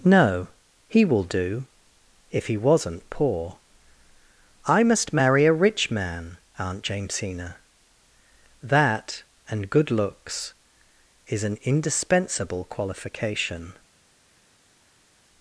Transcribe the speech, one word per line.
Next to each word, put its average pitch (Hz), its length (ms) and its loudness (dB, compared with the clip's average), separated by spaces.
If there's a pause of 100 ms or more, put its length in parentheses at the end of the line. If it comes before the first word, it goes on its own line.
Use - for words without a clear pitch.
"No, 127 440 6 (400)
he 220 180 4
will 110 200 2
do 98 420 -4 (640)
if - 160 -4
he 110 100 -2
wasn't 104 540 0
poor. 92 480 -4 (1040)
I 175 160 4
must 233 320 2
marry 139 320 4
a 160 80 6
rich 190 380 0
man, 85 480 -6 (180)
Aunt 95 260 -6
Jamesina. 92 760 -8 (1040)
That, 123 600 0 (240)
and 104 220 -6
good 151 220 2
looks, - 640 -4 (720)
is 107 160 -4
an 104 180 -4
indispensable 156 1040 -2
qualification. 95 1120 -8 (1600)